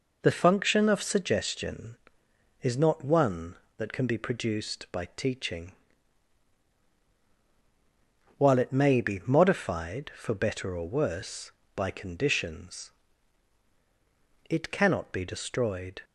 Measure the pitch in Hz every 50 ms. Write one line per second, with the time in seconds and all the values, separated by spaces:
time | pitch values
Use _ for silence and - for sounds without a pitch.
0 | _ _ _ _ - 147 - - - 170 190 202 - - - 214 214 214 208 -
1 | - - - 202 180 - 113 92 - - - - - 85 82 - 98 113 117 _
2 | _ - _ _ _ _ _ _ _ _ _ _ - 127 120 131 160 156 151 -
3 | - 131 160 165 147 110 90 82 82 85 90 - _ _ _ - 110 107 - -
4 | 131 120 117 104 - - 120 113 - 113 107 107 107 - - _ - _ - 92
5 | 87 - _ - - 135 127 127 - - 92 85 85 92 - _ _ _ _ _
6 | _ _ _ _ _ _ _ _ _ _ _ _ _ _ _ _ _ _ _ _
7 | _ _ _ _ _ _ _ _ _ _ _ _ _ _ _ _ _ _ _ _
8 | _ _ _ _ _ _ _ _ 139 139 131 123 120 - 135 131 143 143 135 120
9 | 101 107 101 92 90 120 131 151 185 196 170 - - - 92 82 82 82 95 131
10 | 147 - - - - - 110 98 113 104 - - - 98 90 87 82 85 107 147
11 | 151 110 85 90 - - - - - - _ _ _ _ _ - 98 95 - -
12 | - 95 87 85 131 147 - - - 85 80 85 90 90 - - - - _ _
13 | _ _ _ _ _ _ _ _ _ _ _ _ _ _ _ _ _ _ _ _
14 | _ _ _ _ _ _ _ _ _ _ 160 156 - - - - 202 190 143 92
15 | - - - 101 92 - 107 - - - - 131 123 107 95 90 92 92 92 -
16 | - _